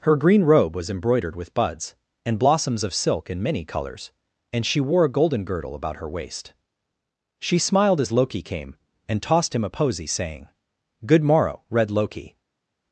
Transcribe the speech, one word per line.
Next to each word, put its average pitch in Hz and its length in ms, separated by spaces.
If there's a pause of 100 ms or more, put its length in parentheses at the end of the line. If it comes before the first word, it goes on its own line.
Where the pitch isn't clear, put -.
Her 156 140
green 175 280
robe 127 320
was 87 140
embroidered 101 460
with 87 180
buds 87 420 (300)
and 113 140
blossoms 127 440
of 101 100
silk - 360
in 90 120
many 117 220
colors, 67 480 (400)
and 117 140
she - 140
wore 156 260
a 139 60
golden 135 340
girdle 76 300
about 73 220
her 80 120
waist. 78 440 (840)
She - 200
smiled 196 420
as 104 100
Loki 117 300
came, 73 340 (320)
and 107 140
tossed 165 340
him 117 80
a 98 60
posy, 98 380
saying: 78 400 (580)
"Good 156 180
morrow, 143 460
red 110 220
Loki. 104 440 (560)